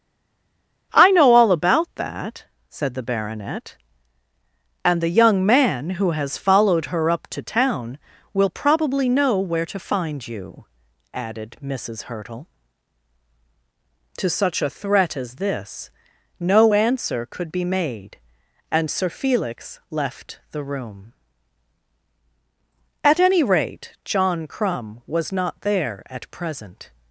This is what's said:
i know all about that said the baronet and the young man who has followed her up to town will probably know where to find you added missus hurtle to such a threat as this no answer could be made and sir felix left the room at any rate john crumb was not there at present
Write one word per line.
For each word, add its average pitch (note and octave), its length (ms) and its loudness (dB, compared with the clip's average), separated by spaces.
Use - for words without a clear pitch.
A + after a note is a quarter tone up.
i F#4+ 200 8
know D4 220 8
all A#3 180 6
about F#3 440 2
that G2+ 480 -8
said C3 240 -4
the B2+ 80 -6
baronet A2 760 -6
and F3 200 2
the E3+ 80 0
young G3 340 6
man F#3 520 2
who F3+ 160 0
has D3 260 -4
followed F#3+ 480 4
her D#3+ 240 0
up E3+ 180 -2
to C#3 140 -8
town D3 560 -2
will G3 180 2
probably C#4+ 560 0
know B3+ 320 2
where E3 280 -2
to - 120 -10
find D#3+ 480 -4
you G#2+ 380 -10
added A2+ 480 -10
missus C3 420 -8
hurtle A#2 460 -10
to F3+ 140 0
such - 320 -2
a C#3+ 80 -2
threat G3 440 0
as B2+ 200 -8
this C3 560 -6
no G#3 340 4
answer G#3 540 0
could E3 240 -8
be F3+ 140 -2
made D3+ 540 -4
and D#3+ 180 2
sir - 200 -4
felix F3+ 720 -4
left - 500 -6
the D3+ 100 -6
room A#2 520 -10
at D4 160 6
any F#4 240 4
rate F3+ 600 0
john F3+ 420 0
crumb A#2+ 580 -4
was D#3+ 280 -4
not F#3 300 -4
there D3 440 -2
at - 240 -12
present C#3+ 640 -10